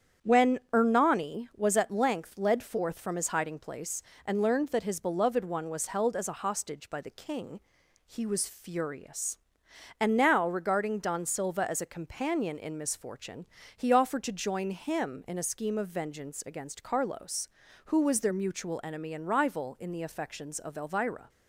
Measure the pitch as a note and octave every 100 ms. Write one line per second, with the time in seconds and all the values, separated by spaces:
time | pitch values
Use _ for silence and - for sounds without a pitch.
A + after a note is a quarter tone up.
0 | _ _ G#3 A#3+ B3+ B3+ _ A#3 A#3 A#3
1 | D4+ A#3 D3+ E3+ A#3+ - G#3 G#3 - G3+
2 | C4 F#3+ - - G3+ A#3+ - A3 E3+ F3
3 | F#3 F3 E3+ E3 D#3 D3+ - C3 E3 -
4 | - - - G3+ G#3+ B3+ D4 - G3 F3+
5 | F3+ E3+ A#3 A#3+ F#3 E3+ D#3+ D#3+ - G3
6 | A3+ A3 F#3 E3 G3 G#3 - D3 - D3+
7 | D3+ - - C#4+ - G#3 _ _ _ _
8 | _ - A3+ G3 - - - E3+ D#3 C#3
9 | - D#3 - - _ _ _ - - -
10 | A3 A3 C#4+ B3+ E3+ F3+ F3 G3 G#3+ G#3+
11 | F#3 E3+ E3+ - F#3+ F3+ F3+ E3+ F3 -
12 | E3 - C#4 E4+ F#3 D3+ D#3 D#3 D3+ -
13 | C3 G#2 - G#2 F3+ - - - B3 B3
14 | C4 C4+ A#3+ F#3+ G#3 F#3+ F#3+ F#3 - D#4+
15 | F3+ B2+ - F3+ E3+ - G#3+ G#3+ G3 F3
16 | D#3 D3+ C#3+ - - D#3 C#3 - - B3
17 | A#3+ - - - - _ - - - D#4
18 | C#4+ B3+ G#3 F#3+ G3 - F3+ D#3+ D#3+ D#3
19 | D#3+ D#3 E3 A#3+ C#4+ E3+ C3 - F3+ E3+
20 | D#3+ - D3+ - D3 D#3 D#3 D3+ D3+ F#3+
21 | A#3+ - - _